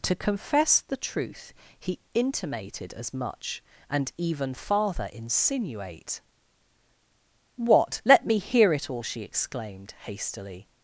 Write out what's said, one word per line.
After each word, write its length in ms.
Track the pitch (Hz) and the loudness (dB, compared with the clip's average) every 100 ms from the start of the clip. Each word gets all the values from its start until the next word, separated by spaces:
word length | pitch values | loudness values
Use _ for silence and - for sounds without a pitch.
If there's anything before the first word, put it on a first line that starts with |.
"To 120 | - | -2
confess 640 | 180 - 202 - 294 311 - | 0 0 -2 2 2 4 2
the 160 | - 269 | 2 -8
truth, 560 | - - 117 - - - - - | -4 -4 -4 -8 -20 -20 -20 -8
he 220 | - 180 _ | -6 -6 _
intimated 800 | 226 254 - 160 117 101 - 92 | 0 0 -2 -6 -6 -8 -10 -10
as 180 | - 117 | -8 -6
much, 480 | 127 120 - - - _ - - | -4 -6 -6 -10 -10 _ -20 -4
and 240 | 143 135 - | -2 -2 -2
even 380 | 170 147 135 | -2 -2 -4
farther 540 | 127 - 208 214 165 101 | -6 0 0 2 -2 -6
insinuate" 1080 | 110 117 - - 269 190 110 95 82 - - _ _ _ _ _ _ _ _ _ _ _ _ _ - | -8 -4 0 0 0 -4 -6 -10 -10 -10 -12 _ _ _ _ _ _ _ _ _ _ _ _ _ -4
"What? 420 | 233 170 - - 226 | 6 6 6 -2 6
Let 200 | 277 202 | 6 6
me 120 | 214 | 0
hear 340 | - 247 202 | 4 6 6
it 180 | 147 - | 4 -2
all!" 140 | 123 | -6
she 200 | 117 117 | -6 -8
exclaimed, 720 | 95 - - 127 110 95 98 - - | -6 -6 -4 -6 -8 -10 -14 -14 -12
hastily. 640 | 101 - - 98 92 - _ | -8 -8 -8 -10 -12 -14 _